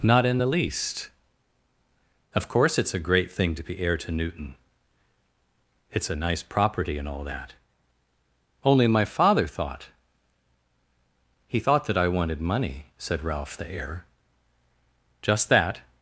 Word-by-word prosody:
"Not 120 +3 +6
in 125 0 +2
the 125 - +2
least." 165 +6 -1 1.2
"Of - - -1
course - - +3
it's - - +1
a 95 - -1
great 90 +2 +2
thing 90 -3 0
to 85 - -9
be 90 +3 -9
heir 85 -2 0
to 85 - -8
Newton. 80 -4 -6 1.3
It's - - -2
a - - -2
nice 85 +2 -2
property, 75 - 0
and 75 0 -7
all 70 0 -8
that. 70 0 -9 1.1
Only 135 -3 +6
my 110 -1 +4
father - - +4
thought" - - -7 1.6
"He 115 - -1
thought 140 +6 +3
that 110 - -1
I 90 0 +4
wanted 85 -3 -1
money," 75 -5 -3
said 75 - -4
Ralph 75 -3 -5
the - - -9
heir. 85 +1 -8 1.2
"Just 105 +1 +2
that." - - +4
90 Hz, 140 wpm, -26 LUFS, 80-110 Hz, 1.6 s, Not